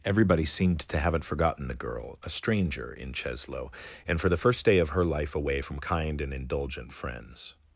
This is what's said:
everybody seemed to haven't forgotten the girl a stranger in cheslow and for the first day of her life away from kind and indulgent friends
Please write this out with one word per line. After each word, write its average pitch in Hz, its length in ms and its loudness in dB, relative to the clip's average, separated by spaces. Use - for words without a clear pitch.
everybody 98 420 6
seemed 90 360 2
to - 160 -4
haven't 80 260 2
forgotten 78 440 0
the 62 80 -6
girl 58 480 -8
a - 60 -10
stranger 78 640 0
in 65 220 -10
cheslow 64 580 -6
and 85 120 2
for 92 100 2
the 85 80 6
first - 280 2
day 101 140 8
of 78 120 2
her 90 140 2
life 76 300 -2
away 69 260 0
from 69 220 -6
kind 78 400 -2
and 67 120 -4
indulgent 67 600 -6
friends 60 640 -10